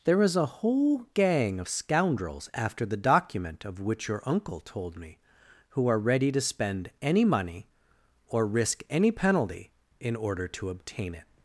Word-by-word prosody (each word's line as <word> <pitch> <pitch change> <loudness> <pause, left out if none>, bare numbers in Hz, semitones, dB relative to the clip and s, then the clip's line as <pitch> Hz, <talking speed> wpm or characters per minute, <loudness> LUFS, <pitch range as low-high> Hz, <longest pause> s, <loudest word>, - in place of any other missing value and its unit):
"There 180 +5 +5
is 195 -3 +4
a 160 -7 0
whole 270 +3 +3
gang 150 - +3
of 90 - -8
scoundrels 125 - 0
after - - -3
the 110 - -3
document 90 -3 +2
of 100 -1 -10
which 110 +3 -3
your 105 -2 -3
uncle 180 +11 -2
told 90 -2 -9
me, 85 -2 -16 0.5
who 125 -2 0
are 110 -2 +4
ready 130 +5 +3
to 140 0 +1
spend 100 -9 -2
any 165 +11 +4
money, 90 - +1 0.6
or 115 -2 +1
risk 110 +1 +1
any 190 +10 +5
penalty, 180 - 0 0.3
in 120 -2 -3
order 100 -5 -4
to 95 +2 -8
obtain 90 0 -8
it. 80 -2 -16
115 Hz, 170 wpm, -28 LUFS, -, 0.6 s, There